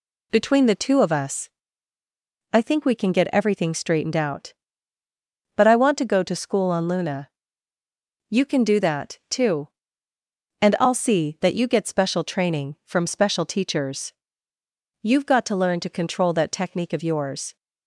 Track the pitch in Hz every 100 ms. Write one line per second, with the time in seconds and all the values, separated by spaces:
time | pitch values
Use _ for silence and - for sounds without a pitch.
0 | _ _ _ 226 - 277 247 196 - 277
1 | 185 151 135 - - _ _ _ _ _
2 | _ _ _ _ _ 226 - 302 277 220
3 | 190 185 170 202 208 196 165 160 - 160
4 | 160 160 147 139 - _ _ _ _ _
5 | _ _ _ _ _ - 214 233 269 285
6 | 247 190 175 175 - 202 185 170 170 180
7 | 170 139 143 _ _ _ _ _ _ _
8 | _ _ _ 220 277 277 208 208 180 147
9 | - - _ - 240 156 151 _ _ _
10 | _ _ _ _ _ _ 208 202 247 247
11 | - 196 151 156 185 196 247 226 - -
12 | 190 175 160 - 180 156 139 147 _ 180
13 | 170 - 202 - 160 208 185 156 139 139
14 | - _ _ _ _ _ _ _ _ _
15 | 214 277 277 254 - 196 180 175 175 -
16 | 170 - 180 165 156 - 180 185 170 156
17 | 165 156 139 135 - _ _ _